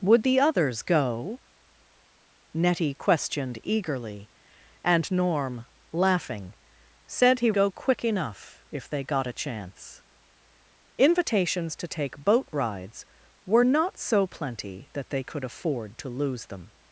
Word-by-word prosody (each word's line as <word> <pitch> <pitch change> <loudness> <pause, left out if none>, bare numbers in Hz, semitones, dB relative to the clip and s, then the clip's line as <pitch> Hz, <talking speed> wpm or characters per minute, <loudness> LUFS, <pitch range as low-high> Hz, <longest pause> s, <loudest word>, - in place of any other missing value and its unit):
Would 220 +4 +7
the 260 0 +4
others 165 - +3
go?" 155 - 0 1.1
Nettie 165 -3 +1
questioned 135 -6 0
eagerly, 125 - -4 0.5
and 170 -2 +3
Norm, 145 -10 -1 0.2
laughing, 165 - 0 0.5
said 250 0 +4
he 235 -2 +4
go 200 0 +4
quick 255 +6 -1
enough 185 - -4
if - - -8
they 140 -2 -3
got 135 -2 -1
a 125 - -5
chance; 105 - -8 1.0
invitations 210 - +3
to 175 - -7
take 145 -4 -5
boat 215 - +3
rides 110 -8 -4 0.4
were 230 +5 +5
not 310 +8 +2
so 200 -4 +2
plenty 115 - -8
that 140 -2 -7
they 135 -2 -2
could 145 0 -7
afford 120 - -5
to 135 - -8
lose 130 -2 -4
them. 95 -3 -13
150 Hz, 130 wpm, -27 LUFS, 125-200 Hz, 1.1 s, Would